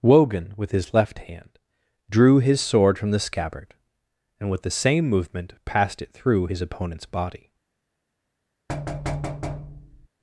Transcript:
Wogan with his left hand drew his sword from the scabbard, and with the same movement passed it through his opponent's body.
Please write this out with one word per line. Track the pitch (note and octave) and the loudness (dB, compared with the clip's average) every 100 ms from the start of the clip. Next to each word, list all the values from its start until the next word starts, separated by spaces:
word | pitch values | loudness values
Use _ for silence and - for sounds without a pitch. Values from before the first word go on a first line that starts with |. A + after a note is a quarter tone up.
Wogan | A2+ D3 C#3 G2 F2+ G2 | 8 6 6 -2 -8 -8
with | G#2 | -4
his | G2 F2+ | -2 2
left | A2+ G#2 - | 2 0 -6
hand | - E2+ - _ _ _ _ _ _ | -16 -18 -20 _ _ _ _ _ _
drew | G#2+ B2+ C#3 | 6 6 6
his | B2+ C#3 | 4 0
sword | - A2+ G2 G2 | 0 4 4 2
from | G#2 | -2
the | G#2 | -2
scabbard, | - - D#2+ C#2 - _ _ _ _ _ _ _ | -4 -6 -8 -10 -18 _ _ _ _ _ _ _
and | G2+ | -6
with | F#2+ | -4
the | F#2 | -4
same | - C3 D#3+ D#3 | -2 0 0 2
movement | G2 E2+ F2+ F2 - | 0 -2 -10 -12 -14
passed | - G#2+ G2 - | -4 0 0 -4
it | - | -16
through | - C3 G#2 | -4 0 0
his | F2 F2+ | 0 -4
opponent's | F2 - F2+ D#2+ | -8 -6 -8 -8
body. | - - F2+ - _ _ _ _ _ _ _ _ _ _ _ _ _ - - - - - - - D3+ D3 - - - - _ _ | -10 -6 -6 -10 _ _ _ _ _ _ _ _ _ _ _ _ _ -10 -8 -8 -6 -6 -8 -8 -8 -8 -14 -20 -20 -20 _ _